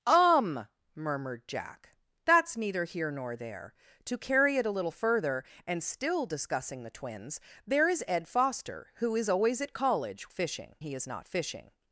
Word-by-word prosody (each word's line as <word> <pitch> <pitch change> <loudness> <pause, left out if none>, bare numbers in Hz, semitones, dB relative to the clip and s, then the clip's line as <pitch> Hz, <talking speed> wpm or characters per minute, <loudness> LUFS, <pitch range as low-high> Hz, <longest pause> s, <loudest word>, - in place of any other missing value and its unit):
"Um!" 290 - +7 0.3
murmured 135 -6 -5
Jack. - - -9 0.3
"That's 335 -4 +7
neither 195 -6 -1
here 165 -3 -4
nor 125 -4 -6
there. 115 -1 -11 0.3
To 245 - -3
carry 270 +3 +4
it 250 - +2
a 215 - +1
little 190 -4 -2
further, 165 - +1 0.2
and 175 -2 -2
still 290 - -1
discussing 135 - -4
the 115 - -11
twins, 120 +3 -9 0.3
there 295 +4 +5
is 355 -1 +1
Ed 170 -2 -1
Foster, 255 +1 0
who 230 -1 -1
is 225 -2 0
always 225 +7 +3
at 280 - -4
college 265 -1 -1
fishing 175 -5 -4
he 150 -3 -8
is 130 - -4
not - - -9
fishing. - - -4
185 Hz, 165 wpm, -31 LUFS, -, 0.3 s, Um